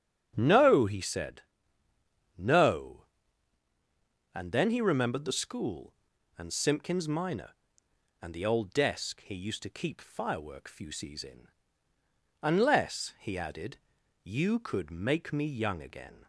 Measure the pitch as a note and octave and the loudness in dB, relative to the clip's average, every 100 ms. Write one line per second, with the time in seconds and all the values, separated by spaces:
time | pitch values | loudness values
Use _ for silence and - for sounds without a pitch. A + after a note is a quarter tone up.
0 | _ _ _ - B2 A3 C#4+ E3+ G#2 G2+ | _ _ _ 2 6 8 10 8 4 0
1 | - - C#2+ - _ _ _ _ _ _ | -4 -4 -6 -10 _ _ _ _ _ _
2 | _ _ _ - F#2+ E3 C#3+ D#2+ C2+ A#1 | _ _ _ -6 4 6 6 4 -6 -16
3 | _ _ _ _ _ _ _ _ _ _ | _ _ _ _ _ _ _ _ _ _
4 | _ _ _ F2+ F2 A#2 G3+ B3 G#3+ C#3 | _ _ _ -10 -2 0 2 2 2 2
5 | A#2+ C3 D#3 - - B3 D3+ D#2 - _ | 0 -2 -4 -4 -6 -4 -4 -6 -12 _
6 | _ _ _ - E2+ - - D3 - F3+ | _ _ _ -14 -8 -2 0 0 -2 -4
7 | D#3 D3+ F#3 A#2 B1 _ _ _ _ _ | -2 -4 -4 -8 -10 _ _ _ _ _
8 | _ _ F2 E2+ G2+ A#2 G2 C#3+ C#3 - | _ _ -12 -4 0 2 2 0 0 0
9 | - - - F#2+ G2 - - - E3+ - | -10 -12 -12 -8 -8 -8 -12 -8 -8 -8
10 | - - A3+ G#2+ D2+ C#2 - - D#2 - | -14 -8 -4 -6 -8 -14 -16 -14 -12 -10
11 | D2 D2 C2 B1 A#1 _ _ _ _ _ | -10 -12 -14 -16 -20 _ _ _ _ _
12 | _ _ _ _ D3+ F3 C4 B3 E2+ - | _ _ _ _ 0 4 4 4 2 -8
13 | - - - F#2 D#2 D2+ F#2 - _ _ | -12 -10 -8 -6 -6 -8 -12 -12 _ _
14 | _ _ F2 A2+ F#3 A3+ - G2+ D#2 E2+ | _ _ -8 -2 0 0 -2 -4 -4 -6
15 | G#2+ D#3+ - D3 D3+ B2+ G#2+ E2+ C2 C2 | -2 -2 -2 -4 -4 -2 -2 -2 -8 -14
16 | F2+ - | -16 -20